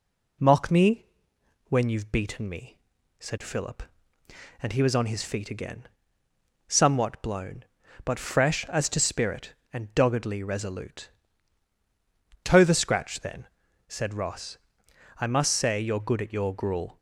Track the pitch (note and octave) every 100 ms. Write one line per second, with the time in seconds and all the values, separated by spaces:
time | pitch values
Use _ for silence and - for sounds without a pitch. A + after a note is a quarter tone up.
0 | _ _ _ _ C#3 C#3+ - E3+ G3 A3+
1 | _ _ _ _ _ _ _ B2+ A#2+ A2
2 | G#2 A2+ G#2 - G#2 E2+ - _ _ _
3 | _ _ - A2+ - A2+ F2+ - - _
4 | _ _ - - - - A#2 A#2 C3+ A#2+
5 | A#2 A2 - A2 G#2 G2+ F#2 - - _
6 | _ _ _ _ _ _ _ - D3 C3+
7 | A2 - A2+ G2 F#2 B2 - _ _ -
8 | - B2 - C#3+ C3+ E3 - D#3+ D3 D#3
9 | - - A2 E2+ - _ _ B2 G#2+ -
10 | B2+ A#2 A2 G2+ G2 G2+ G2+ F#2 D2 -
11 | - _ _ _ _ _ _ _ _ _
12 | _ _ _ - - F3+ F3 E3+ - G2+
13 | - - - - - _ _ _ _ -
14 | G#2+ G#2 F2+ - - - _ _ _ _
15 | - - A#2+ C3 D3 - B2+ G#2+ A2 G#2
16 | G#2+ A2+ G2+ G#2 G2 F#2+ G2+ F2+ F2 _